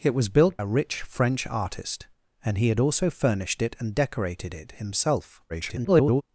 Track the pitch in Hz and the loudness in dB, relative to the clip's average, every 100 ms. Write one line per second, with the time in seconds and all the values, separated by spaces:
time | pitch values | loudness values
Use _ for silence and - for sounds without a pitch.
0 | 151 127 104 104 175 - 101 117 - - | 2 2 2 4 4 2 -2 -2 -2 -8
1 | - - 123 127 - 117 95 - - - | -10 0 0 0 -4 -4 -4 -6 -10 -12
2 | - _ _ _ 113 98 117 110 139 - | -14 _ _ _ -4 0 2 2 2 2
3 | 180 - 131 104 92 - 117 - 117 104 | -2 2 0 0 -4 -4 -4 -4 -4 -2
4 | 139 - 92 87 90 80 73 - 104 98 | -2 -2 -4 -6 -10 -10 -14 -12 -8 -4
5 | 151 131 - - _ 82 - 120 120 170 | 0 -2 -2 -20 _ -8 -6 -6 4 6
6 | 135 127 - | 6 2 0